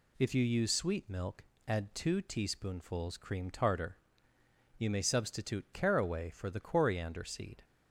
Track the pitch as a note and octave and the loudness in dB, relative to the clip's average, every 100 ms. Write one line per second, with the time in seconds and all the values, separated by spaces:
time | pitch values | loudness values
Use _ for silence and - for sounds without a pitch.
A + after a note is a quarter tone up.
0 | _ - C3 C3 A#2+ A#2 A2+ - E3 G3+ | _ -2 2 4 4 4 2 2 0 -2
1 | - F#2 F2+ - - _ - A2 G2+ - | -2 -4 -4 -6 -20 _ 0 0 0 -2
2 | D#3+ F#3+ - - G2 - G2 F2+ - F2+ | 0 0 -2 -2 -2 -2 -4 -6 -4 -2
3 | E2+ - - F#2+ F2+ - A#2 F2+ E2 - | -2 -6 -6 -4 -4 2 2 2 -2 -8
4 | _ _ _ _ _ _ _ - A2 G2+ | _ _ _ _ _ _ _ -2 0 2
5 | - B2+ A2 - - G2+ - - F#3 F#3 | 2 2 0 -6 -4 -6 -6 -2 2 2
6 | F#2 E2 E2 - G2+ F2+ - E3+ C#3+ F2 | 2 0 -4 -6 -6 -6 0 4 4 2
7 | E2 E2 - - F#2+ F#2 - _ _ | -2 -6 -8 -8 -10 -12 -20 _ _